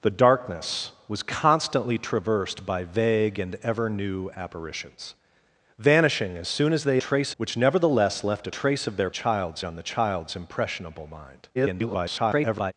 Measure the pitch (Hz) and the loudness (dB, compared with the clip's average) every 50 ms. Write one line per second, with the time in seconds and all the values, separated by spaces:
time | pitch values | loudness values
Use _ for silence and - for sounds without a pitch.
0 | - 107 95 92 127 123 131 131 - - 87 80 - - - - - - - _ | 2 0 4 8 8 8 8 6 0 -8 -8 -8 -6 -6 -6 -6 -8 -10 -14 _
1 | _ - 107 101 - - - - - 156 156 160 - - - 135 107 120 120 113 | _ -8 -8 -8 -6 -6 -6 4 4 6 6 6 2 0 -2 -2 0 0 -4 -4
2 | - - - 110 87 110 107 101 92 - - - 98 98 95 90 92 85 87 110 | -2 -2 -2 -2 0 2 0 0 0 -2 -8 -10 -6 -4 -4 -4 -4 -2 0 2
3 | 113 113 113 107 107 107 98 101 92 92 92 - - 117 110 113 117 110 107 101 | 4 4 4 4 2 2 0 -4 -6 -6 -8 -4 -2 -2 0 0 -2 -2 -2 -2
4 | 101 101 95 95 92 92 - 92 90 87 - 85 82 78 82 - - 76 _ - | -4 -4 -4 -4 -6 -8 -8 -10 -12 -10 -10 -10 -10 -8 -10 -10 -12 -12 _ -16
5 | - - - _ _ _ _ _ _ _ _ _ _ _ _ - 110 139 151 160 | -18 -18 -18 _ _ _ _ _ _ _ _ _ _ _ _ 2 4 6 6 8
6 | 160 143 - - 110 92 87 87 87 - - - 147 151 165 151 156 139 131 131 | 6 4 2 0 -4 -4 -4 -8 -8 -6 0 2 2 2 2 2 2 2 2 2
7 | - - 143 139 139 - - - 113 - - 117 120 135 135 185 170 160 139 113 | 2 2 0 0 0 -2 -4 -6 -6 -4 0 4 4 4 6 6 4 4 4 4
8 | 104 98 - - - 101 104 - - 92 - - - 139 143 131 - 123 101 95 | 4 2 2 -2 -2 -2 -2 -2 -6 -10 -8 -2 0 0 0 0 -2 -4 -2 -2
9 | 98 90 - - - 120 110 101 92 85 82 - 95 87 82 85 85 - - 117 | -2 -2 -2 -2 0 0 0 0 -2 -4 -6 -8 -8 -8 -8 -10 -10 -6 -2 0
10 | 113 104 95 87 82 - - 92 87 - - - 113 98 - - 92 82 78 80 | 0 0 0 -4 -6 -8 -10 -12 -12 -8 -4 -4 -4 -4 -4 -10 -10 -12 -12 -14
11 | 78 76 80 78 76 67 67 - - _ _ 127 131 135 90 92 113 117 98 92 | -14 -14 -14 -16 -16 -18 -20 -20 -20 _ _ 0 0 0 0 -2 -4 -2 -2 -2
12 | 87 85 - - 117 110 104 147 151 117 107 101 101 95 - | -2 -2 -2 0 0 2 2 2 0 0 0 0 -2 -4 -2